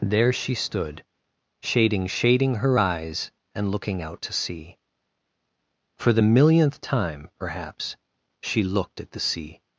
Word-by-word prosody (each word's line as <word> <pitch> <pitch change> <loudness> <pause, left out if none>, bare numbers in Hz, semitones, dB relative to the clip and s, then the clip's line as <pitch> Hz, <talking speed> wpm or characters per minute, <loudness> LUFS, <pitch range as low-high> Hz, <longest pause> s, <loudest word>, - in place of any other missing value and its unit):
There 110 +5 +3
she 130 0 -2
stood, 75 -8 -4 0.6
shading 110 -6 +2
shading 125 +6 +3
her 125 +3 +3
eyes 80 -5 -1 0.2
and 105 -1 -2
looking 100 -2 -3
out 80 +1 -10
to - - -6
sea. 85 -1 -4 1.2
For 120 - +3
the 110 - +3
millionth 145 +7 +6
time, 85 - -3
perhaps, - - -6 0.5
she 110 - 0
looked 95 0 -3
at - - -13
the - - -8
sea. 80 0 -3
105 Hz, 135 wpm, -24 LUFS, 85-125 Hz, 1.2 s, millionth